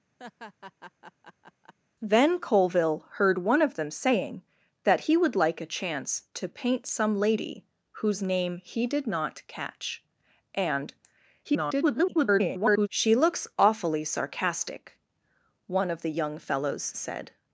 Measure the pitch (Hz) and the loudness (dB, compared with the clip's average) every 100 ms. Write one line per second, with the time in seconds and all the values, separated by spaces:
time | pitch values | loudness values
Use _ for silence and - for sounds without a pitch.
0 | _ _ 240 _ 208 _ 196 _ 180 _ | _ _ -20 _ -20 _ -20 _ -20 _
1 | - _ - _ - _ - _ _ _ | -20 _ -20 _ -20 _ -20 _ _ _
2 | 214 220 294 349 - 208 185 180 160 151 | 2 4 4 2 4 4 4 4 2 0
3 | - - 196 185 180 285 294 - 151 - | -6 2 2 4 2 2 2 0 -6 -2
4 | 254 220 127 180 _ _ _ _ - 180 | 0 0 0 -10 _ _ _ _ 2 2
5 | - 330 330 202 165 165 160 - 185 147 | 4 2 2 2 0 0 -8 -6 -6 -6
6 | 139 - _ - 180 - 247 247 - - | -6 -10 _ -10 -10 -6 -4 -2 -4 -2
7 | 214 202 208 220 - - _ _ _ - | -2 0 0 0 -4 -12 _ _ _ -4
8 | 214 190 190 185 180 175 - 226 240 285 | -2 -2 -2 0 -2 -6 -8 -4 -2 -2
9 | 277 170 156 - - - 147 _ - - | -2 -4 -4 -8 -16 -10 -10 _ -10 -10
10 | _ _ _ _ _ - 180 139 143 _ | _ _ _ _ _ -4 0 -2 -4 _
11 | _ _ _ _ - 285 151 277 302 233 | _ _ _ _ -2 0 0 2 0 2
12 | 359 311 233 196 175 143 214 208 208 - | 0 2 2 4 2 0 2 2 2 0
13 | 220 226 330 - - - 202 220 175 156 | 2 4 4 0 -8 4 4 4 -2 -2
14 | 151 - 139 - 185 165 - - - _ | -4 -4 -6 -4 -4 -4 -10 -10 -16 _
15 | _ _ _ _ _ _ - 185 180 165 | _ _ _ _ _ _ -4 -2 -2 -2
16 | 160 156 151 151 - 139 143 - - - | -4 -2 -4 -6 -4 -2 -2 -4 -8 -8
17 | - - - _ _ | -8 -10 -12 _ _